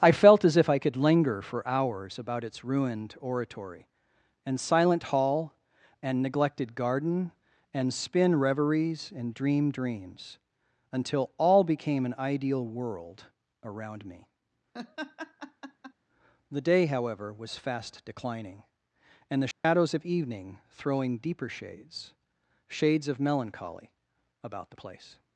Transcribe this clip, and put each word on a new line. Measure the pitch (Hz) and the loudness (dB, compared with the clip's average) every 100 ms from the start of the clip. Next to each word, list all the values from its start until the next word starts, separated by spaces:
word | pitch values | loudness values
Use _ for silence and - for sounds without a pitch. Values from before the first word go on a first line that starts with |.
I | 170 | 6
felt | - 202 208 | 8 8 10
as | 175 160 | 6 6
if | 160 | 4
I | 139 | 2
could | 156 127 | 0 2
linger | 147 170 143 101 | 4 6 4 -2
for | - 120 127 | -6 -6 -2
hours | 131 131 98 95 - | -2 -2 -4 -10 -12
about | 113 120 | -8 -6
its | 117 - | -8 -10
ruined | 120 139 131 110 107 - | -2 0 0 -4 -8 -10
oratory, | 131 127 117 - 95 85 _ _ _ _ _ _ | -6 -4 -6 -10 -14 -14 _ _ _ _ _ _
and | - 127 | -6 -4
silent | - 165 175 170 | 4 6 6 2
hall, | - 135 135 151 160 _ _ _ _ _ | 0 0 2 0 -4 _ _ _ _ _
and | 135 127 | -4 -2
neglected | 135 139 143 - 120 | 0 0 0 0 -6
garden, | 117 123 131 160 175 175 _ _ _ _ | -2 -2 0 0 -2 -4 _ _ _ _
and | 139 127 | -2 -2
spin | - - 180 180 160 | -2 -2 4 4 6
reveries | 135 139 147 156 165 156 - | 4 2 2 2 0 -4 -10
and | 135 120 | -8 -8
dream | 113 139 143 147 | -2 0 2 2
dreams, | 131 127 113 90 - - - _ _ _ _ _ | 0 -4 -4 -10 -18 -20 -20 _ _ _ _ _
until | 131 127 143 131 - | -4 -2 -2 -2 2
all | 165 196 | 6 6
became | 180 151 151 139 127 | 6 0 0 0 0
an | 120 | -2
ideal | 135 139 135 135 | -2 -2 0 -2
world | 117 117 123 95 85 92 - _ _ _ | -2 -6 -6 -6 -12 -18 -20 _ _ _
around | 117 104 107 107 | -12 -10 -10 -12
me. | 98 87 _ _ _ _ _ 240 240 - 302 - 311 _ 285 _ 277 _ 269 _ _ _ _ _ _ | -14 -16 _ _ _ _ _ -18 -16 -14 -14 -14 -18 _ -20 _ -20 _ -20 _ _ _ _ _ _
The | 143 | -6
day, | 139 180 165 | 2 2 2
however, | 131 120 101 104 | -2 -4 -6 -12
was | 104 113 - | -12 -14 -10
fast | 135 120 110 - | -8 -8 -10 -18
declining, | - - 127 113 104 104 _ _ _ _ _ _ _ | -18 -10 -8 -8 -12 -16 _ _ _ _ _ _ _
and | 135 | -2
the | 131 | -2
shadows | - 160 170 165 | 0 2 4 2
of | 160 175 | 0 -2
evening | 175 135 107 95 95 _ | -2 -2 -8 -12 -18 _
throwing | - 143 135 127 120 | -8 -2 -2 -2 -4
deeper | 160 175 117 | -4 -6 -8
shades | - 98 92 147 - - _ _ _ _ _ _ | -10 -14 -16 -18 -18 -18 _ _ _ _ _ _
shades | - 156 156 147 | 0 2 2 -2
of | 127 | -2
melancholy | 143 143 113 - 90 87 110 _ _ _ _ _ | 0 0 -4 -10 -14 -14 -20 _ _ _ _ _
about | 117 101 - | -14 -12 -14
the | |
place. | - 101 - - - _ | -18 -18 -18 -20 -20 _